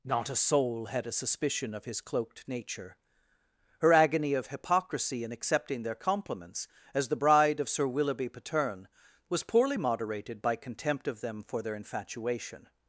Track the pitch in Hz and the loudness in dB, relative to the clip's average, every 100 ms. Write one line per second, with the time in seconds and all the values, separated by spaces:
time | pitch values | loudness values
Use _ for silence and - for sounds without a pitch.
0 | 127 120 113 123 - 147 127 113 110 127 | 0 0 0 -2 4 4 2 -2 -4 -4
1 | 113 - 127 - 147 - 120 107 117 110 | -4 -4 -4 -2 -2 -2 -6 -6 -8 -8
2 | - 131 113 - - 123 - - 92 - | -2 -2 -2 -10 -8 -8 -6 -10 -10 -16
3 | _ _ _ _ _ _ _ _ 160 160 | _ _ _ _ _ _ _ _ 6 8
4 | 156 160 147 139 - 143 - 180 175 139 | 8 4 0 0 -2 -12 0 0 0 -6
5 | - 123 113 117 - 151 - 131 113 113 | -4 -4 -6 -6 0 0 0 -4 -4 -2
6 | - 202 - 107 85 - - - - 139 | -2 -2 -2 -8 -8 -10 -12 -18 -4 -2
7 | 127 135 147 151 151 147 135 - 139 131 | 0 2 6 8 6 2 -2 0 0 2
8 | 143 127 123 120 - 156 135 95 98 _ | 0 0 -4 -6 -4 -2 -2 -4 -14 _
9 | - _ _ 170 - 226 269 277 135 113 | -20 _ _ -4 2 2 4 2 0 0
10 | 110 107 104 107 117 117 - 113 147 143 | -2 -4 -6 -2 0 0 -6 -4 -2 -2
11 | - 113 120 107 - 120 110 107 104 113 | -4 -4 -6 -8 -6 -6 -4 -6 -6 -8
12 | 98 120 113 120 - 73 71 _ | -8 -6 -4 -4 -6 -14 -20 _